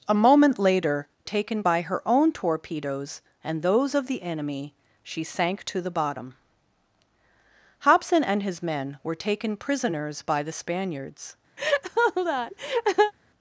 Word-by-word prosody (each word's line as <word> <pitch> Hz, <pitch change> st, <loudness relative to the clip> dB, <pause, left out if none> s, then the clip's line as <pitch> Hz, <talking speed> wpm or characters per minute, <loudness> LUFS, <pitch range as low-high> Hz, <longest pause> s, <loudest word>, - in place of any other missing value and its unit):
A 210 Hz, -, +4 dB
moment 270 Hz, +6 st, +7 dB
later, 175 Hz, -7 st, +2 dB, 0.2 s
taken 210 Hz, +1 st, -3 dB
by 170 Hz, -2 st, +3 dB
her 180 Hz, +1 st, -4 dB
own 290 Hz, +7 st, +5 dB
torpedoes 150 Hz, -4 st, -4 dB, 0.2 s
and 160 Hz, 0 st, -4 dB
those 240 Hz, +10 st, +2 dB
of 280 Hz, -2 st, 0 dB
the 265 Hz, -, -4 dB
enemy, 145 Hz, -4 st, -6 dB, 0.3 s
she 160 Hz, +8 st, -7 dB
sank 180 Hz, +3 st, -2 dB
to 185 Hz, -, -4 dB
the 185 Hz, 0 st, -6 dB
bottom. 145 Hz, -6 st, -4 dB, 1.4 s
Hobson 335 Hz, +1 st, +5 dB
and 200 Hz, -2 st, 0 dB
his 190 Hz, -4 st, -5 dB
men 145 Hz, -4 st, -5 dB
were 165 Hz, +1 st, -4 dB
taken 210 Hz, +4 st, -3 dB
prisoners 170 Hz, -, -3 dB
by 150 Hz, -2 st, -1 dB
the 160 Hz, +1 st, -8 dB
Spaniards. 170 Hz, -6 st, -7 dB
175 Hz, 125 wpm, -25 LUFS, 150-215 Hz, 1.4 s, moment